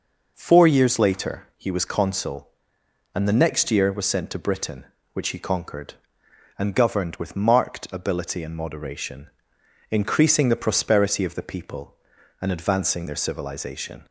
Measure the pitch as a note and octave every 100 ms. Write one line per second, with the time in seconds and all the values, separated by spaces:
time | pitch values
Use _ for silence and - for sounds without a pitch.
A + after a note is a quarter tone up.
0 | _ _ _ _ - F3 E3+ C#3 B2+ -
1 | G2+ F#2+ - - - _ F#2+ F2+ - -
2 | F#2+ F#2 - C#2 - _ _ _ _ _
3 | _ F#2 G2+ A2 E3 - - G#2 G2 G2
4 | - F#2+ E2+ F2+ G2 F#2+ - C2+ - _
5 | _ - - F#2 - F#2 E2+ D2 D2 -
6 | _ _ _ _ _ - G2+ F#2 A#2 G#2
7 | F2 - E2+ G2 G#2+ B2 - - - F2+
8 | G2 F2+ F2 F2+ D#2+ D#2+ D#2+ D2+ D2 C#2+
9 | - C#2 C#2+ _ _ _ _ _ _ A2
10 | G2+ - D#3 - C3 A2+ - - - G#2+
11 | G2+ - F2+ - - F2+ - C#2+ D2 _
12 | _ _ _ _ F#2+ E2+ F#2 F#2+ F2 F2
13 | D#2 D2 - D2+ C#2 C#2 C#2 C2+ - G#1+
14 | -